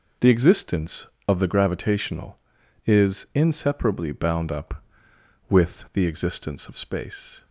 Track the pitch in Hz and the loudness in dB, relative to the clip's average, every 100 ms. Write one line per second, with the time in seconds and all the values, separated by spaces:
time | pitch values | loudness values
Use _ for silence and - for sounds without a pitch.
0 | _ _ 123 120 135 214 - 82 78 - | _ _ 4 6 4 4 0 -4 -4 -8
1 | - _ - 92 92 98 98 87 - 104 | -12 _ -2 0 2 2 0 0 -2 -2
2 | - 78 80 - _ _ _ _ - 104 | -4 -8 -10 -18 _ _ _ _ 2 4
3 | 101 95 - 139 160 151 147 143 117 95 | 4 0 -4 0 0 2 -2 0 -2 -2
4 | 80 71 85 82 80 76 - - _ _ | -6 -2 -2 -2 -2 -6 -6 -12 _ _
5 | _ _ _ _ _ 95 82 - - - | _ _ _ _ _ 4 4 -2 -6 -2
6 | 87 78 90 - - 69 - - - 85 | -2 -2 -6 -4 -10 -10 -12 -14 -8 -8
7 | - - - - _ | -8 -10 -12 -12 _